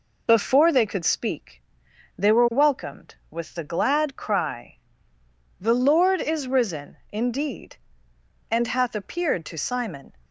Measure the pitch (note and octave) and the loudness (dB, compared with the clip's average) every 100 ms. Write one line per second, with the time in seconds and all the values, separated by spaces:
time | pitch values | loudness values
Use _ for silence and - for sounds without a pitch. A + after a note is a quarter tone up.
0 | _ _ - A3+ - C4+ E4 C#4 G#3+ F#3+ | _ _ 2 2 4 4 6 4 0 -2
1 | - - A3+ E3 - - _ _ _ _ | -4 -4 -4 -6 -10 -20 _ _ _ _
2 | _ - G3+ A3 A#3+ A#3 D4 C#4 D3 - | _ -2 2 4 2 4 2 2 -8 -12
3 | - - _ E3 E3 - D3 F3 A#3 D4 | -20 -20 _ -8 -6 -8 -4 -2 0 0
4 | D4+ - - G3 D3+ A#2+ - _ _ _ | -2 -6 -2 -2 -2 -8 -12 _ _ _
5 | _ _ _ _ _ _ G3+ B3 B3+ D#4+ | _ _ _ _ _ _ 0 2 4 4
6 | F#4 F#4 C4 D#4+ C4 C4 G#3+ D#3 - - | 4 2 0 -2 0 0 0 -4 -10 -20
7 | - G#3 B3 A#3+ D4+ D#3+ C#2+ - _ - | -10 -4 -2 -2 -6 -8 -14 -20 _ -20
8 | _ _ _ _ _ A#3 A#3 B3+ B3 - | _ _ _ _ _ -2 -2 -2 -2 -4
9 | - - F4 F#3+ - E3 - B3 A3+ C#3+ | -6 -6 -2 -2 -4 -10 -6 -4 -4 -8
10 | C#3 - _ | -14 -20 _